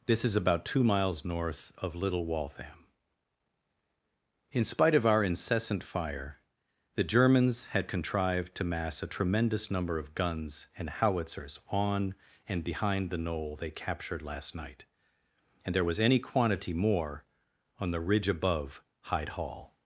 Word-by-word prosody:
This 115 0 +4
is 115 -4 +3
about 85 -5 +3
two 135 -3 +2
miles 95 -8 +2
north 85 -2 -4
of - - -5
Little 90 -1 -1
Waltham. 75 -3 -6 1.6
In 120 - +2
spite 160 +7 +5
of 125 - +5
our 110 -1 +6
incessant 100 +2 0
fire, 70 +1 -6 0.6
the - - +3
Germans 125 0 +6
had - - -1
contrived 90 -2 -1
to - - -2
mass 80 -2 -3
a - - -4
tremendous 110 +3 +1
number 90 -4 -1
of 75 0 -12
guns 80 -5 -3
and - - -6
howitzers 90 -7 -1
on 100 -1 0 0.3
and 85 - -2
behind 95 +2 -1
the 90 - -2
knoll 80 -2 -4
they 80 +1 -6
captured 75 - -6
last - - -5
night, - - -11 0.8
and 90 - -3
there 95 -2 +4
was 85 +2 0
any 120 +4 +7
quantity 115 -7 +1
more 85 -6 0 0.6
on 90 -3 -2
the 85 -1 -2
ridge 100 +3 +2
above 85 -6 0 0.2
Hyde - - -2
Hall. - - -8
90 Hz, 150 wpm, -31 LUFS, 85-105 Hz, 1.6 s, any